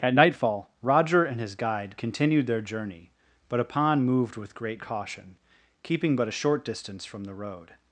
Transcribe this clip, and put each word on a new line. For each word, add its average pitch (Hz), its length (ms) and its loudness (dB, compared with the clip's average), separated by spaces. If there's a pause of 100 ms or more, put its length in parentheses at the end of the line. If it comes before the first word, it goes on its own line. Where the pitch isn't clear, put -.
At 127 120 2
nightfall 123 560 4 (100)
Roger 160 420 4
and 131 160 -4
his 104 140 -6
guide 104 420 -4
continued 147 520 0
their 113 140 0
journey, 101 500 -10 (380)
but 123 100 0
upon 147 420 2
moved 127 360 0
with 104 160 -12
great 113 260 -8
caution, 98 560 -10 (460)
keeping 160 340 0
but 120 120 2
a 110 40 -4
short 147 340 0
distance 98 400 -10
from 101 200 -12
the 98 100 -12
road. 95 380 -12 (200)